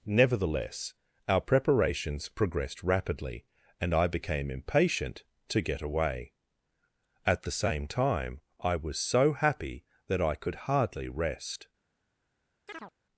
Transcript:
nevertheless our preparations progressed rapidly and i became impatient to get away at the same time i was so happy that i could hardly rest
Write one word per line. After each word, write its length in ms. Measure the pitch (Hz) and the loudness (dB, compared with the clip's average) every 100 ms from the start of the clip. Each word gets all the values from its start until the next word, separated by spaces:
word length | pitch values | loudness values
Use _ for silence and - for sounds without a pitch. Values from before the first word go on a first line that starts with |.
nevertheless 880 | - 104 127 117 87 71 57 - - _ _ _ - | 0 4 4 4 2 0 -2 -8 -12 _ _ _ 0
our 140 | 95 | 2
preparations 880 | - 131 - 131 78 71 78 73 - | 4 4 6 4 4 0 -4 -6 -8
progressed 540 | - 101 78 67 - | -2 -2 0 -4 -4
rapidly 640 | 87 95 - 76 67 57 _ _ _ _ | 0 0 0 -4 -6 -10 _ _ _ _
and 140 | 90 | 0
i 140 | 82 87 | 2 2
became 440 | 85 - 76 69 | 0 -2 -2 -2
impatient 720 | 65 - 143 180 - 64 - _ _ _ | -6 0 2 2 0 -6 -8 _ _ _
to 140 | 113 | -2
get 200 | 80 71 | -2 -4
away 520 | 78 78 78 64 60 _ _ _ _ _ _ _ _ _ | -2 0 0 -2 -10 _ _ _ _ _ _ _ _ _
at 180 | - 90 | 0 0
the 80 | - | -2
same 360 | - 87 76 71 | -2 -2 -2 -2
time 520 | - 135 90 64 65 _ _ | 0 0 0 -4 -8 _ _
i 160 | 90 | -2
was 240 | 87 76 - | 0 -2 -6
so 340 | - 123 147 | 0 4 4
happy 500 | 143 151 - 67 - _ _ _ | 4 0 0 -8 -10 _ _ _
that 140 | 92 | 0
i 140 | 82 | 2
could 200 | 73 - | 0 -4
hardly 540 | - - 139 113 - 62 | -6 -2 0 0 -2 -6
rest 580 | 65 82 67 - - - _ _ _ _ _ _ _ _ _ - 320 196 _ _ | -2 -2 -2 -10 -12 -14 _ _ _ _ _ _ _ _ _ -18 -16 -16 _ _